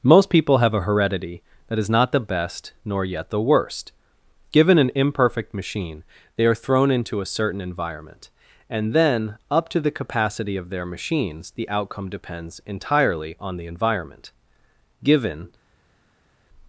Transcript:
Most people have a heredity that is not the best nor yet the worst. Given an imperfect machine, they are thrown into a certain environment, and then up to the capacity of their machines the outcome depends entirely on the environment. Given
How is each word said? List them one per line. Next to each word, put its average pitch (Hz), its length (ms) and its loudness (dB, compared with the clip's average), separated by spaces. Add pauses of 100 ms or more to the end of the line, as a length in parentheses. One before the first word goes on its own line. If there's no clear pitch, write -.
Most 185 280 8
people 151 260 4
have 120 160 4
a 104 80 0
heredity 95 600 -2 (240)
that 110 100 -4
is 104 120 -2
not 117 220 4
the 143 80 2
best 92 540 -6 (100)
nor 98 220 -2
yet 87 240 -6
the 107 120 -2
worst. 123 500 0 (600)
Given 160 280 6
an 131 160 4
imperfect 135 580 0
machine, 87 500 -6 (340)
they 113 80 4
are 113 100 4
thrown 135 340 2
into 117 320 -2
a 95 40 -6
certain 101 360 -4
environment, 85 720 -10 (360)
and 110 260 -4
then 120 440 2 (140)
up 165 180 0
to 170 100 -2
the 147 120 0
capacity 107 680 -4
of 90 140 -8
their 90 160 -6
machines 90 680 -6
the 110 140 -8
outcome 101 400 -6
depends 85 560 -12
entirely 95 760 -2
on 92 180 -8
the 85 100 -10
environment. 85 640 -4 (720)
Given 117 460 2 (1200)